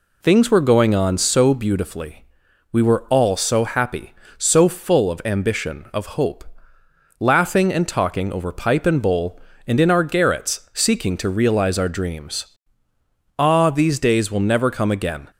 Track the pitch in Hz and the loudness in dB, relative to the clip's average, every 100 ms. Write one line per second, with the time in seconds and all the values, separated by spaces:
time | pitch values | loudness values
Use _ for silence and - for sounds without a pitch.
0 | _ _ 160 214 233 196 131 117 113 101 | _ _ 2 4 4 2 4 4 4 2
1 | 95 92 - 131 127 131 107 95 90 82 | 2 0 0 2 2 2 -2 -2 -4 -8
2 | 78 - _ _ _ _ _ 117 113 113 | -12 -16 _ _ _ _ _ 0 2 2
3 | - 131 113 92 - 113 117 127 123 80 | 2 2 2 0 0 -2 0 -2 -4 -6
4 | - _ - - - 160 175 - - 170 | -12 _ -20 -6 2 4 4 0 0 2
5 | 98 85 110 98 98 107 87 71 - 107 | 2 -2 -2 -2 -2 -4 -8 -10 -10 -10
6 | - - 117 - - - - _ _ _ | -8 -4 -4 -4 -18 -20 -20 _ _ _
7 | _ _ 117 151 175 190 185 165 175 - | _ _ 0 2 2 0 0 0 -2 -2
8 | 90 - 98 92 87 - 117 147 175 151 | -2 -2 -6 -6 -8 -6 -2 0 0 0
9 | 104 87 87 - - - - 120 165 175 | 0 0 -2 -10 -20 -18 -4 0 2 2
10 | 160 175 160 76 - - _ - - 226 | 0 0 0 -2 -6 -10 _ -4 -2 0
11 | 98 90 101 95 117 107 95 95 92 85 | -2 -4 -4 0 0 2 0 -2 -4 -4
12 | 90 80 73 - - _ _ _ _ _ | -6 -8 -10 -12 -12 _ _ _ _ _
13 | _ _ _ - 147 165 165 143 160 139 | _ _ _ -2 2 4 2 2 0 2
14 | 123 113 101 101 101 117 127 - 107 101 | 2 2 0 0 0 2 0 0 -2 -2
15 | 92 76 69 | -4 -8 -14